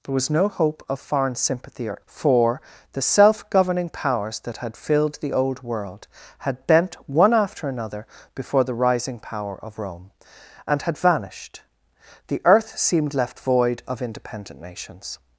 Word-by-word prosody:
There 135 - -4
was 135 +1 +1
no 160 +6 +3
hope 160 -6 -1
of 135 0 -3
foreign 135 -3 -1
sympathy 125 -1 -3
or; 105 -1 -7
for 120 -4 +2 0.3
"the 135 - -4
self 210 +7 +6
governing 180 -3 +2
powers 115 -9 -3
that 120 -2 -9
had 115 -2 -8
filled 150 0 0
the 145 - -4
old 130 0 -1
world, 110 -6 -7 0.3
had 130 -1 -6
bent 165 +1 +4
one 175 +10 +5
after 205 -9 +1
another 110 -5 -7 0.3
before 135 0 +1
the 125 0 -5
rising 125 0 0
power 105 -3 -8
of 110 -1 -13
Rome, 95 -3 -9 0.6
and 145 0 0
had 165 -4 -3
vanished. 170 - -1 0.6
The - - -4
earth 220 +5 +6
seemed 150 -4 +1
left 125 -2 -2
void 125 -2 +1
of 130 -1 -6
independent 110 -3 -10
nations." 90 +1 -11
130 Hz, 160 wpm, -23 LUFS, 115-155 Hz, 0.6 s, self